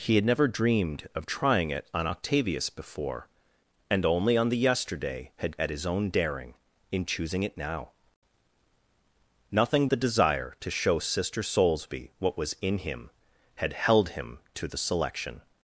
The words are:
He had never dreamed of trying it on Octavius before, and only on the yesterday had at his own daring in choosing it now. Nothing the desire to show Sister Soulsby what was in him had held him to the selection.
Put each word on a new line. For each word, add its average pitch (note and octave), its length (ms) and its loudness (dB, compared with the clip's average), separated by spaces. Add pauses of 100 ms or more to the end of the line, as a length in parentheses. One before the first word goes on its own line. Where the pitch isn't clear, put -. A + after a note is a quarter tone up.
He A2+ 120 4
had G#2 100 6
never B2 220 4
dreamed G#2+ 640 0
of E2+ 140 -6
trying G2+ 420 0
it C#2+ 240 -6
on E2 140 -2
Octavius F2+ 640 -2
before, - 580 -8 (580)
and G2 160 2
only F2 320 4
on A#2 140 2
the A#2+ 80 0
yesterday D#2 800 -2
had E2 180 -4
at D#2 120 -2
his D2+ 180 -4
own F#2+ 220 0
daring D2 460 -2 (360)
in F#2 140 -2
choosing F2+ 400 -2
it - 120 -6
now. D2+ 340 -8 (1600)
Nothing C3+ 400 4
the C3+ 60 4
desire F#2 640 2
to - 100 -8
show E2+ 300 2
Sister - 420 -4
Soulsby D#2 760 0
what F2+ 180 0
was D#2 240 -4
in G2 160 -2
him C2 320 -8 (460)
had D#2+ 180 -4
held A2 360 4
him A#1+ 280 -10 (160)
to - 140 -6
the - 100 -8
selection. D2 640 -4 (220)